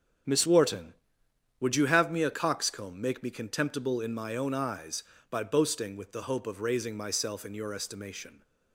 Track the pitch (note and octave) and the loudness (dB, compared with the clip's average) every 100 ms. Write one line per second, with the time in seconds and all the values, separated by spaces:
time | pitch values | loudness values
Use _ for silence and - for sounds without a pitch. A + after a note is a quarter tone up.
0 | _ _ - C3+ D#3+ E3+ D3 F#2 E2 - | _ _ 0 2 8 8 8 2 -10 -20
1 | _ _ _ _ _ _ B2+ B2+ C#3 E3 | _ _ _ _ _ _ 0 2 6 6
2 | D#3 E3 D3+ - E3 C#3+ - - G2 F2+ | 4 0 0 0 0 0 -2 -4 -10 -4
3 | B2 B2+ B2 - G#2+ - D3 C#3 B2+ B2 | -4 -2 -6 -8 -6 -2 -2 -2 -2 -2
4 | A2+ A2+ A2 A#2 C#3 C3+ C3 F#2 D#2+ - | -2 -4 -4 -4 -2 -2 -2 -6 -8 -10
5 | - - _ A#2 A2 C#3+ D3+ - G#2 G2 | -10 -20 _ -4 2 4 4 0 -6 -6
6 | - A#2 G#2+ B2+ A2 F#2+ A2+ B2 A2+ G#2+ | -10 -10 -4 -4 -4 -4 -2 0 -2 -6
7 | G#2 - A2 G#2 G#2 G#2 G#2+ G2+ - G2+ | -4 -2 -2 -6 -8 -8 -6 -6 -8 -8
8 | G2+ - F2+ D2 _ _ _ | -10 -12 -14 -18 _ _ _